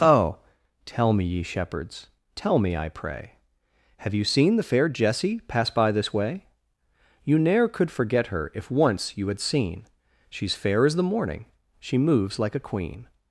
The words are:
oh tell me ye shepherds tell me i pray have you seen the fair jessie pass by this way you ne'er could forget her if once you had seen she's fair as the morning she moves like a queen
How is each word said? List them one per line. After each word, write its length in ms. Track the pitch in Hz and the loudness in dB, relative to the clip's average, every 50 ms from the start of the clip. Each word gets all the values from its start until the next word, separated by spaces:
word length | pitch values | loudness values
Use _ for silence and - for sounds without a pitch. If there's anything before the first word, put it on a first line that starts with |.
oh 380 | 160 160 151 120 90 78 - _ _ _ _ _ _ _ _ _ _ | 8 6 6 6 4 0 -4 _ _ _ _ _ _ _ _ _ _
tell 300 | - - - 117 113 107 | -10 -2 0 2 2 4
me 100 | 101 90 | 2 0
ye 200 | 87 87 87 85 | 0 -2 -4 -4
shepherds 640 | - - 101 90 - - 78 82 - - - - _ _ _ _ _ _ | -4 -4 -6 -6 -4 -6 -8 -8 -10 -14 -18 -20 _ _ _ _ _ _
tell 240 | - - 202 190 | -6 -2 0 2
me 180 | 135 101 90 85 | 2 2 2 0
i 140 | 78 78 78 | -2 -4 -6
pray 440 | - - - 80 71 65 - - _ _ _ _ _ _ _ _ _ _ _ _ _ | -8 -8 -8 -8 -8 -10 -14 -18 _ _ _ _ _ _ _ _ _ _ _ _ _
have 180 | _ - 104 101 | _ -6 -2 -2
you 80 | 104 104 | 0 0
seen 320 | - - 139 143 180 233 | 2 2 4 4 4 4
the 80 | 226 - | 2 0
fair 260 | - 123 123 151 170 | 0 2 2 2 0
jessie 520 | 127 - 113 107 113 - - 196 226 226 | 0 0 0 0 0 0 -2 -4 -4 -6
pass 280 | - - - 120 113 - | -10 -4 -2 0 -2 0
by 220 | - 120 110 110 | 2 2 2 2
this 200 | 104 107 101 - | 2 0 -2 0
way 360 | - 104 101 113 160 196 _ _ _ _ _ _ _ _ _ _ _ _ _ _ _ _ _ | -2 -2 -2 -2 -4 -8 _ _ _ _ _ _ _ _ _ _ _ _ _ _ _ _ _
you 140 | - 147 | 2 2
ne'er 300 | 156 160 165 190 233 240 | 4 4 4 4 4 2
could 240 | 226 - - 180 160 | 0 2 -2 -2 -2
forget 360 | - - 123 107 123 120 117 | 0 -4 -2 2 2 0 0
her 240 | - 95 82 76 71 _ | 0 -4 -4 -4 -6 _
if 160 | 98 - - | -12 -8 -2
once 440 | 120 139 160 131 101 87 - - - | 2 4 4 4 2 0 -6 -8 -6
you 120 | 104 98 | -4 -4
had 120 | 98 101 101 | -4 -4 -4
seen 460 | - - - 143 113 85 85 98 107 _ _ _ _ _ _ _ _ _ | -4 -2 -2 0 -2 -2 -6 -10 -16 _ _ _ _ _ _ _ _ _
she's 240 | - - 104 95 - | -10 -8 -6 -6 -6
fair 300 | - - 101 98 110 131 | -2 -2 0 2 4 2
as 100 | 151 156 | 2 2
the 80 | 175 180 | 0 -2
morning 420 | 185 202 233 170 92 76 - 113 _ _ _ _ _ _ _ | 0 -2 -2 -2 -4 -6 -8 -12 _ _ _ _ _ _ _
she 180 | - - 131 127 | -8 -2 0 2
moves 400 | 139 170 156 113 98 98 - - | 4 4 4 2 2 0 -2 -4
like 160 | 110 104 - | -4 -2 -2
a 40 | 139 | -6
queen 480 | - - - 101 87 78 - 101 123 - _ _ _ _ | -8 -6 -6 -6 -6 -6 -8 -14 -18 -20 _ _ _ _